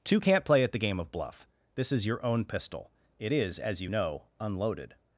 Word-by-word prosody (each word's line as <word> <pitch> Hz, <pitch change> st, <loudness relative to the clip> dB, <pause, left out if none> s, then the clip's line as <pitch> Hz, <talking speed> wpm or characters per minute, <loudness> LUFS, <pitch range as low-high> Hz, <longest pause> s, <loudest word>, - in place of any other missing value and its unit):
Two 205 Hz, -, +5 dB
can't 190 Hz, -1 st, +5 dB
play 145 Hz, -4 st, +7 dB
at 125 Hz, -, +1 dB
the 120 Hz, -, -2 dB
game 100 Hz, -4 st, 0 dB
of 85 Hz, -, -7 dB
bluff. -, -, -8 dB, 0.3 s
This 130 Hz, 0 st, +1 dB
is 125 Hz, -7 st, +2 dB
your 115 Hz, +3 st, -2 dB
own 115 Hz, -2 st, +1 dB
pistol. -, -, -6 dB, 0.3 s
It 110 Hz, -, -4 dB
is, 145 Hz, -, +1 dB
as 105 Hz, -4 st, -3 dB
you 95 Hz, 0 st, -6 dB
know, 110 Hz, +2 st, -2 dB
unloaded." 105 Hz, -1 st, -4 dB
110 Hz, 220 wpm, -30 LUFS, 100-130 Hz, 0.3 s, play